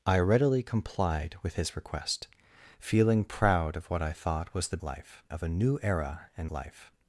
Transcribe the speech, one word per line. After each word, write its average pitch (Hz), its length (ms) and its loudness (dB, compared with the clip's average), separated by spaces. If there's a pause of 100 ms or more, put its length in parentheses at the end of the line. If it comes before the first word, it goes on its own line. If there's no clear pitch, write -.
I 95 120 4
readily 123 460 4
complied 85 800 -2
with 90 120 -4
his 82 200 -4
request, - 520 -8 (520)
feeling 110 440 4
proud 87 520 2
of - 160 -8
what 87 100 0
I 78 120 -2
thought 80 380 -4
was - 180 -4
the - 120 -4
life - 500 -12
of 82 120 -8
a 82 60 -4
new 113 320 2
era 80 460 -2 (100)
in 82 120 -6
life. - 420 -10 (180)